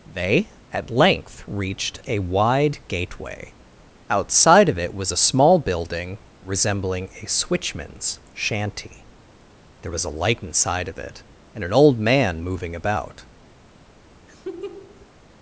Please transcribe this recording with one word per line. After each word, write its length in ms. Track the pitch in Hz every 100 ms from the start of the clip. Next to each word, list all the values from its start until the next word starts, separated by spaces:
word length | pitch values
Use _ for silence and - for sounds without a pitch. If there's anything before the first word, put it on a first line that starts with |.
They 440 | - 90 90 135 220 - -
at 180 | 95 -
length 540 | 117 180 82 - - -
reached 540 | 101 95 101 - - -
a 120 | 104
wide 600 | 90 95 110 131 147 143 -
gateway. 680 | 90 87 - - - - - - - - - -
Outside 600 | 101 90 - 165 185 180
of 100 | 90
it 140 | 87
was 180 | 98 95
a 60 | -
small 420 | - 131 147 180
building 600 | 113 87 82 85 90 98 - -
resembling 680 | 95 95 107 101 95 92 92 -
a 60 | 110
switchman's 920 | - - 180 - 85 - - - - -
shanty. 720 | - - 107 104 - - - - - - - - - - -
There 100 | -
was 140 | 85
a 40 | 85
light 320 | 76 98 120
inside 460 | 87 - - 90 85
of 100 | -
it 260 | - - - - -
and 100 | 113
an 100 | 90
old 260 | 117 151 120
man 420 | 107 139 107 82
moving 340 | 90 92 87
about. 500 | 85 101 104 - - - - - - - - - - - - - - 370 339 392 - - - - - - -